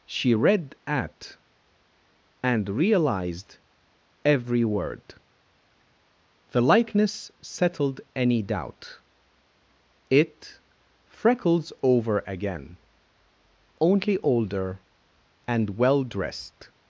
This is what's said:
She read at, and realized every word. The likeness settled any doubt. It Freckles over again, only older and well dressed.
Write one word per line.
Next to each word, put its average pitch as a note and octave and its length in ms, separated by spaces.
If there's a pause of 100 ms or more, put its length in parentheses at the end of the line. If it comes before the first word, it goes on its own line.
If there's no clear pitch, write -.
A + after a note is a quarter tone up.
She - 280
read D3 420 (120)
at, C3 500 (1040)
and A2+ 260
realized G#2+ 880 (680)
every A#2+ 400
word. F2+ 500 (1400)
The B2 100
likeness G3+ 720 (100)
settled D3 600 (160)
any B2 260
doubt. G2 580 (1080)
It - 500 (500)
Freckles F3 600 (120)
over A2+ 440
again, F2+ 520 (1000)
only F#3+ 400
older G2 640 (680)
and A2 300
well C3 260
dressed. - 680 (200)